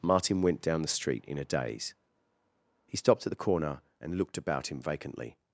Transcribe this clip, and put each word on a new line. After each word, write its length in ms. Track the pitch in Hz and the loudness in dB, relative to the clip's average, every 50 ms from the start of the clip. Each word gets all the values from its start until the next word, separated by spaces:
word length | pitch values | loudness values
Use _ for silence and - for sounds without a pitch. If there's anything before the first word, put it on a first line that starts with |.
Martin 400 | - 90 92 92 - - 98 92 | 4 6 4 4 4 2 2 4
went 200 | 92 90 82 - | 4 4 2 2
down 200 | - 82 80 80 | 0 0 0 0
the 60 | 78 | 0
street 360 | 73 - - - 73 64 57 - | -2 -4 -2 -2 -2 -4 -4 -6
in 120 | - 71 | -6 -6
a 80 | 71 69 | -6 -4
daze. 480 | - - 71 62 58 53 55 - - - _ _ _ _ _ _ _ _ _ _ _ _ _ _ _ _ _ _ | -2 -2 -2 -2 -2 -6 -8 -10 -12 -12 _ _ _ _ _ _ _ _ _ _ _ _ _ _ _ _ _ _
He 100 | _ - | _ -8
stopped 280 | - - - 113 - - | 2 4 4 4 4 2
at 60 | 117 | -6
the 60 | - | -6
corner 460 | - - 107 92 82 78 76 71 69 _ _ _ _ | -2 2 2 2 2 2 -2 -4 -6 _ _ _ _
and 160 | - 76 87 | -8 -6 -2
looked 200 | 92 95 - - | -2 -2 -2 -4
about 340 | 87 - - 76 69 - - | -8 -4 -2 -2 -2 -4 -6
him 100 | 73 65 | -10 -6
vacantly. 560 | 64 76 76 71 - 69 - - 60 58 - _ _ _ | -4 -4 -6 -4 -6 -10 -10 -10 -12 -12 -14 _ _ _